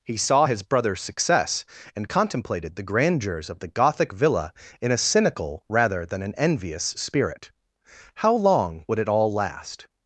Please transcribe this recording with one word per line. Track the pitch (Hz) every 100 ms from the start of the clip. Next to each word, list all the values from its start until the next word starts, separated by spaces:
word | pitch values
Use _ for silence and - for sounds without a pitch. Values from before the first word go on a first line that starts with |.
He | - 110
saw | - 135 151
his | 110
brother's | - 131 113 92
success, | - - - 165 - - - - -
and | - 104
contemplated | 180 208 131 - 95 85 87
the | 98
grandeurs | 104 160 170 101 82 -
of | 90
the | 87
gothic | 110 135 - 165
villa | 95 151 101 76 _ - -
in | 120
a | 120
cynical | - 214 202 - 78 73 _
rather | 110 117 95
than | 87 95
an | 98 -
envious | 156 139 90 78
spirit. | - - - 147 98 - - _ _ _ _ - -
How | - 220
long | 233 196 170 90 82 -
would | 110
it | 104
all | 107 110
last? | 104 98 - - - - _